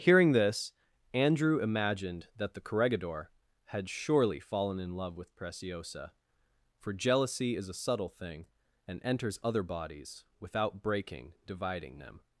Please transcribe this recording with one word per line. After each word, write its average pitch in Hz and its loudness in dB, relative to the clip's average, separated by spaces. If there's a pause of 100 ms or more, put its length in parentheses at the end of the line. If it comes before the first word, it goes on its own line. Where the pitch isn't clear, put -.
Hearing 175 10
this 110 2 (400)
Andrew 151 4
imagined 104 -2
that 101 -6
the - -8
corregidor 92 0 (360)
had 101 -6
surely 120 2
fallen 98 -2
in 90 -6
love 90 -6
with 87 -14
Preciosa; 87 -10 (680)
for - -6
jealousy 123 2
is 95 -6
a 92 -10
subtle 104 -2
thing, 82 -10 (400)
and 92 -8
enters 123 -2
other 113 0
bodies 82 -8 (140)
without 107 -4
breaking 98 -4 (100)
dividing 90 -8
them. - -16 (180)